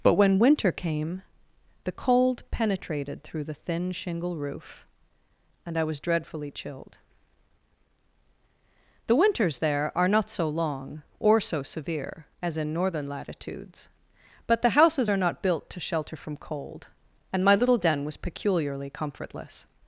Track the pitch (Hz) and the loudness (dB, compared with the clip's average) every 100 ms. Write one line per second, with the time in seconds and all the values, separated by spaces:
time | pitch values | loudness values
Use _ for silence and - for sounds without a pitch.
0 | 202 180 196 190 247 294 190 - 170 151 | 4 6 4 6 6 6 2 -2 -4 -4
1 | 156 185 - _ _ _ _ _ - - | -4 -8 -12 _ _ _ _ _ -10 -4
2 | - 247 254 247 - - 220 190 - 147 | 2 4 4 0 -4 -2 0 -2 -2 -6
3 | 139 143 - 156 143 147 - 170 180 180 | -4 -8 -8 -6 -6 -8 -4 -4 -4 -4
4 | 175 170 175 170 143 151 - - _ _ | -6 -4 -4 -4 -6 -8 -14 -20 _ _
5 | _ _ _ _ _ _ - 165 156 151 | _ _ _ _ _ _ -6 -2 -2 -2
6 | - 170 160 156 147 - 147 135 - - | 0 0 -2 -8 -8 -8 -10 -12 -16 -20
7 | _ _ _ _ _ _ _ _ _ _ | _ _ _ _ _ _ _ _ _ _
8 | _ _ _ _ _ _ _ _ _ _ | _ _ _ _ _ _ _ _ _ _
9 | - 247 415 - 185 - 156 143 147 - | 2 4 4 4 0 2 0 0 -2 0
10 | 180 214 208 - 160 156 160 135 139 151 | 2 2 0 -2 0 0 -2 -4 -8 -12
11 | - _ 214 220 - 156 135 - 147 160 | -16 _ 2 4 2 -2 -4 -6 -4 -6
12 | - - - _ 175 156 151 160 190 170 | -6 -10 -18 _ -4 -2 -2 0 -2 -2
13 | 143 143 - - - 127 - - - _ | -6 -8 -10 -10 -10 -10 -12 -16 -18 _
14 | _ _ _ - - 226 240 208 320 - | _ _ _ -18 -2 2 4 6 6 6
15 | 214 196 180 131 190 165 - 175 - 160 | 2 2 0 0 0 0 -4 -10 -4 -4
16 | 151 156 - 147 - 147 135 156 - _ | -4 -10 -8 -10 -8 -8 -8 -14 -18 _
17 | _ _ _ 185 190 202 247 240 175 147 | _ _ _ 0 4 4 4 4 4 0
18 | 147 - 175 - 208 180 143 139 139 - | -4 -6 -8 -2 0 2 0 -4 -8 -6
19 | 147 - 143 - 147 - - _ | -6 -6 -10 -10 -10 -14 -16 _